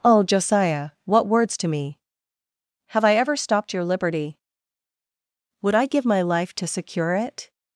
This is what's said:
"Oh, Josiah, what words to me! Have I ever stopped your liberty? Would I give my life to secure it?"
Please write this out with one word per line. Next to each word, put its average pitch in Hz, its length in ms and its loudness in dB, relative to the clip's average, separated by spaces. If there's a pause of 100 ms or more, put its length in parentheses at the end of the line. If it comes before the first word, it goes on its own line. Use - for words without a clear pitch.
"Oh, 220 200 6
Josiah, 180 680 0 (140)
what 214 220 2
words 233 300 0
to 175 100 -4
me! 147 320 -6 (880)
Have 220 160 0
I 214 120 4
ever 254 200 0
stopped - 380 -2
your 185 100 -2
liberty? 175 560 -2 (1200)
Would 202 140 0
I 240 100 4
give 277 200 0
my 202 180 2
life 175 320 -2
to 185 120 -6
secure 170 480 -4
it?" - 360 -8 (240)